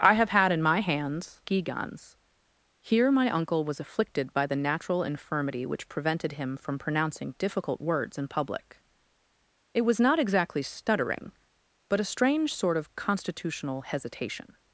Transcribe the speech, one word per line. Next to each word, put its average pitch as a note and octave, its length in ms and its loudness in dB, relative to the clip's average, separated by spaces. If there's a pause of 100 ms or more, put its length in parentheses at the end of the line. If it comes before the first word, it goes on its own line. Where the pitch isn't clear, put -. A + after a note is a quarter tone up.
I G3 120 8
have A3 160 2
had F#3+ 200 6
in D#3+ 120 2
my D#3+ 180 4
hands D3 640 -4
Gigans" D#3+ 720 -4 (640)
Here A#3 300 2
my C4 180 4
uncle E3 340 0
was D3 160 -4
afflicted D3 540 -2
by C#3 140 2
the C#3 100 0
natural D#3 460 0
infirmity C#3 640 -2
which D3 220 -6
prevented D#3+ 440 -2
him C3+ 240 -6
from C#3 220 -6
pronouncing D#3 580 -2
difficult - 460 -4
words D3+ 340 -2
in C#3+ 120 -6
public. - 520 -6 (920)
It A#3 80 2
was A#3 180 4
not C#4 180 6
exactly F#3+ 440 2
stuttering, - 680 -2 (540)
but G3+ 140 0
a G#3 120 -4
strange D4 420 2
sort E3+ 240 0
of - 160 -8
constitutional D#3 880 -4
hesitation. - 720 -8 (180)